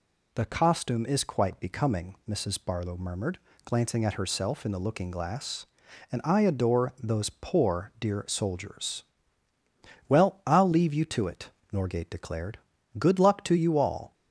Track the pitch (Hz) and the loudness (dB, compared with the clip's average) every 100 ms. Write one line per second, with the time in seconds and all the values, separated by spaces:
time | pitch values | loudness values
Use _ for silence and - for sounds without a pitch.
0 | _ _ _ - 117 - 165 165 - 117 | _ _ _ -6 -6 2 2 2 -2 -2
1 | 117 139 - - 95 - 98 - 143 95 | 0 -2 -2 0 0 0 -10 -2 0 0
2 | 90 - - 104 104 - - 90 87 87 | -6 -14 -8 -6 -4 -6 -4 -6 -6 -6
3 | 90 90 127 185 _ _ - 120 117 120 | -6 -4 -6 -8 _ _ -4 -2 0 0
4 | 110 - 95 - 98 147 110 95 98 - | -2 -2 -4 -2 -4 -4 -6 -4 -4 -6
5 | 90 90 85 120 - - - _ _ - | -8 -6 -6 -6 -8 -12 -12 _ _ -20
6 | - 123 151 202 208 131 117 123 123 - | -8 -6 0 2 2 2 4 4 2 -4
7 | 110 110 104 _ - 180 110 87 101 _ | -2 -2 -2 _ 0 2 2 0 -6 _
8 | 107 101 - - 101 90 - - - - | -4 -2 -4 -2 -2 -4 -10 -10 -10 -10
9 | _ _ _ _ _ _ _ _ - - | _ _ _ _ _ _ _ _ -20 -20
10 | _ 143 190 - - 165 190 165 170 147 | _ 6 6 2 4 4 6 4 2 0
11 | 160 - 92 - - _ _ 101 92 87 | -2 -2 -2 -6 -18 _ _ -4 -2 -4
12 | 82 85 - 82 90 - _ _ _ 107 | -6 -10 -8 -6 -8 -12 _ _ _ 0
13 | 156 190 190 196 - 175 165 151 117 82 | 2 6 4 4 0 2 2 2 0 -2
14 | - _ _ | -12 _ _